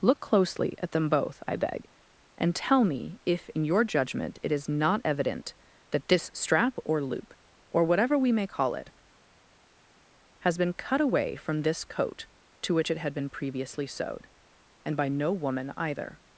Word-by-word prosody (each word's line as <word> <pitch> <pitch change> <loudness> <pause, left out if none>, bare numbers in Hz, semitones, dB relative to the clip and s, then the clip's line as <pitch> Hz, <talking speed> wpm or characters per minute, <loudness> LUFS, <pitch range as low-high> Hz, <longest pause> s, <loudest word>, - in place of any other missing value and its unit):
Look 255 +9 +5
closely 190 -5 +2
at 180 - -5
them 160 -1 +1
both, - - +1
I - - -1
beg, - - -3 0.5
and 170 +1 +2
tell 265 -2 +5
me 170 - -2
if 175 -1 0
in 155 0 -1
your 195 +9 +5
judgment 145 - -1
it - - -2
is 145 -1 -1
not 155 +7 +2
evident 145 -2 -1 0.4
that - - -2
this 180 -2 +4
strap 250 +2 +3
or 155 -2 +1
loop, 130 -2 -6 0.4
or 170 - +4
whatever 210 - +4
we 255 -3 +4
may 215 -3 +2
call - - 0
it, - - -9 1.5
has 180 -2 +2
been 175 0 +1
cut 270 +10 0
away 280 - +2
from 155 -1 -3
this 155 +1 0
coat - - -4 0.4
to 180 - +1
which 165 +1 +2
it 165 - 0
had 150 -4 -4
been 140 -1 -4
previously 135 +1 -5
sewed 130 - -7 0.6
and 155 - -2
by 145 -1 +2
no 145 +5 0
woman 135 -7 -2
either." 155 -3 -4
160 Hz, 175 wpm, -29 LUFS, 145-190 Hz, 1.5 s, Look